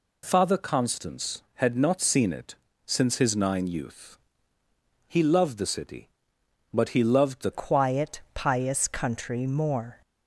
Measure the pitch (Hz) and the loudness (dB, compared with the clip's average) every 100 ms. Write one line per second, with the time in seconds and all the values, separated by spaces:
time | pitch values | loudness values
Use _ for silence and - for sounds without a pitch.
0 | _ _ - 185 185 190 - 139 120 - | _ _ 0 2 4 0 0 -2 0 -4
1 | 87 71 - - _ - 123 120 147 180 | -8 -10 -10 -10 _ -2 0 2 0 2
2 | - 143 107 67 - - _ _ - - | 0 2 2 -2 -12 -20 _ _ -6 0
3 | 127 - 123 107 98 95 92 82 69 - | 0 2 2 2 0 0 -2 -4 -8 -16
4 | - - _ _ _ _ _ _ _ _ | -20 -20 _ _ _ _ _ _ _ _
5 | _ 170 156 180 170 107 95 - 73 60 | _ 2 4 4 2 -2 -4 -4 -8 -14
6 | - _ _ _ _ _ _ 107 113 127 | -18 _ _ _ _ _ _ -2 2 2
7 | 113 131 139 131 98 - - 143 131 135 | 4 4 2 0 -6 -6 0 2 2 0
8 | 151 - - - 147 127 127 135 - - | -4 -8 -14 -4 0 0 0 -2 -4 -2
9 | 131 117 - 123 131 139 156 131 117 - | -4 -4 -6 -4 -2 -2 -2 -2 -6 -16
10 | _ _ | _ _